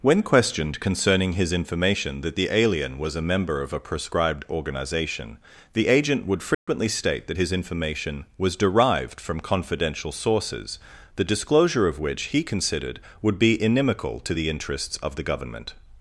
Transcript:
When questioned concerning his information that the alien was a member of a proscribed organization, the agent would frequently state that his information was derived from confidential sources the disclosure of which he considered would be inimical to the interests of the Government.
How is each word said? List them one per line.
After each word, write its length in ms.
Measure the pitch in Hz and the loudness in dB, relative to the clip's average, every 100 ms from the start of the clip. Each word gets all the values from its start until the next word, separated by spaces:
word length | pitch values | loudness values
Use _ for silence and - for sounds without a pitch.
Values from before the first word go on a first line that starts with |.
When 200 | 131 185 | 6 4
questioned 560 | 214 131 113 - 76 73 | 6 4 4 -2 -4 -2
concerning 540 | 101 90 101 95 92 | -2 2 4 4 2
his 200 | 90 87 | 0 0
information 680 | 87 80 85 92 98 76 69 | 0 -2 0 0 0 -4 -4
that 140 | 80 | -6
the 140 | 78 92 | -2 2
alien 460 | 107 113 82 67 65 | 4 4 2 -4 -4
was 180 | 78 | -4
a 60 | 78 | -2
member 400 | 80 95 85 73 | 0 0 0 -2
of 100 | 67 | -4
a 80 | 73 | -6
proscribed 640 | - 80 - 87 82 76 - | -6 -8 -2 0 0 0 -6
organization, 880 | 80 73 67 67 82 78 - 57 57 - - - | -6 -4 -6 -4 -2 -2 -6 -10 -16 -20 -20 -6
the 140 | 110 101 | 0 4
agent 380 | 135 143 139 | 4 4 -2
would 160 | 92 95 | 0 -4
frequently 460 | - - - 151 110 | -2 -4 -2 -2 -2
state 400 | - 87 69 - | 0 -2 -2 -4
that 100 | |
his 160 | 85 87 | -2 0
information 720 | 92 87 85 78 78 82 71 - - | 0 -2 -4 -4 -4 -6 -8 -12 -2
was 180 | 92 | -2
derived 640 | - 101 101 127 82 64 - | 2 4 6 4 2 -2 -10
from 220 | - 80 | -6 -6
confidential 720 | - 95 - 78 80 73 78 | 0 -2 0 -2 -2 -2 -8
sources 680 | - 113 110 - 55 50 - - - - - | -4 0 0 0 -8 -10 -14 -16 -20 -12 -4
the 80 | |
disclosure 640 | 92 104 - 151 175 143 90 | 0 0 4 4 6 4 2
of 100 | 76 | 2
which 320 | 73 67 - | -4 -4 -2
he 140 | 143 | -2
considered 560 | 160 98 - 78 65 - - - | 0 -2 -2 -4 -6 -10 -16 -2
would 160 | 107 95 | 0 4
be 240 | 113 113 | 4 6
inimical 600 | 110 123 135 101 67 55 | 4 4 2 0 -4 -6
to 120 | - | -4
the 200 | 82 78 | -2 0
interests 460 | 76 - 69 - - | -2 -4 -6 -6 -6
of 180 | 76 | -6
the 80 | 71 | -6
Government. 500 | 76 69 62 57 53 - - - | -4 -4 -6 -12 -14 -18 -20 -20